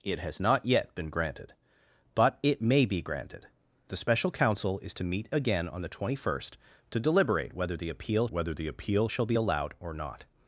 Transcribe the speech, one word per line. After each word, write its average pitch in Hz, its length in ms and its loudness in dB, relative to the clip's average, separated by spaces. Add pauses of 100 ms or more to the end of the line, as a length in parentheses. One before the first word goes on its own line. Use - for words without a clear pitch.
"It 92 160 -2
has 78 200 -6
not 113 260 2
yet 120 300 0
been 80 140 -4
granted; 78 440 -4 (600)
but 120 260 4
it 139 200 2
may 127 240 6
be 98 160 -2
granted. - 460 -6 (420)
The 95 80 -6
Special 120 340 2
Council 101 480 0
is - 160 -8
to - 80 -4
meet 92 280 -2
again 107 360 0
on 90 140 -6
the 85 80 -6
twenty 107 260 -4
first - 420 -4 (340)
to 117 80 0
deliberate 120 540 2
whether 90 220 -2
the 82 140 -4
Appeal 107 400 0
whether 82 240 -2
the 78 140 -4
Appeal 101 400 2
shall 113 180 -2
be 117 120 0
allowed 80 460 0
or 85 120 -8
not. 76 320 -8 (220)